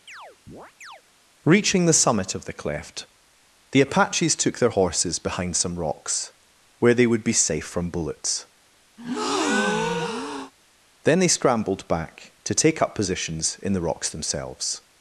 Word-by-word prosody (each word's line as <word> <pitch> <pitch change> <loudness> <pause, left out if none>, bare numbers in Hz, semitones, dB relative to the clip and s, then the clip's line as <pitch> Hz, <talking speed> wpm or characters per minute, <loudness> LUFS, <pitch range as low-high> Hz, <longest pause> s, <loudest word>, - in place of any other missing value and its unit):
Reaching 185 +2 +5
the 165 - +5
summit 105 -11 +4
of - - -11
the - - -11
cleft, - - -9 0.7
the 135 - +6
Apaches 175 +2 +2
took - - 0
their 120 -2 +2
horses 95 -6 +1
behind 90 -4 -4
some 85 -2 0
rocks 85 - -3 0.5
where 120 +1 +5
they 125 +1 +5
would 115 -2 0
be 115 - +1
safe 110 - +3
from 85 0 -6
bullets. 85 -3 -4 2.6
Then - - +4
they 180 -4 +4
scrambled 95 -5 +1
back 80 -4 -6
to - - -2
take 155 0 +3
up - - 0
positions 90 -6 -2
in 100 - -5
the 95 -2 -1
rocks 85 - -3
themselves. 65 -1 -5
110 Hz, 130 wpm, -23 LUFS, -, 2.6 s, the